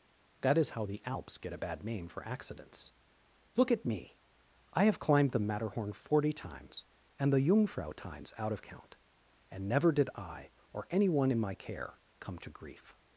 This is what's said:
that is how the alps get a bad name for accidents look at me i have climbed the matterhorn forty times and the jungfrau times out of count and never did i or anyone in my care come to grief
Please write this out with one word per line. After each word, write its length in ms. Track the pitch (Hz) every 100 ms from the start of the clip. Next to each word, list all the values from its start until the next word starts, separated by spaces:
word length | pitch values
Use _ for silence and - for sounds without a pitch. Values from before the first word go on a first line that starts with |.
| _ _ _ _
that 180 | 127 143
is 120 | 151
how 160 | 117 104
the 160 | 101
alps 320 | - 117 - -
get 160 | 87
a 60 | 78
bad 240 | 85 78
name 260 | 101 110 85
for 180 | - 80
accidents 680 | 127 - - 71 - - _ _ _ _ _ _ -
look 140 | 254
at 140 | 226
me 360 | 127 104 - _ _ _ _ _ _
i 120 | -
have 140 | 214 -
climbed 340 | - 143 143
the 60 | 120
matterhorn 540 | 104 107 110 - 104
forty 400 | 104 - 151 151
times 540 | 147 85 73 - - - _ _ _
and 140 | 139
the 120 | 135
jungfrau 480 | 139 214 208 - 78
times 400 | - 87 76 - -
out 140 | 110
of 100 | 104
count 340 | - 90 - - _ _ _ _ _
and 180 | 98 98
never 240 | 131 165
did 160 | 143 135
i 360 | - 92 - - _ _
or 140 | 107 -
anyone 420 | 185 196 151 135
in 120 | 117
my 140 | 104
care 440 | 95 - 87 - - _ _
come 180 | - 90
to 120 | 82
grief 440 | 76 76 - - - _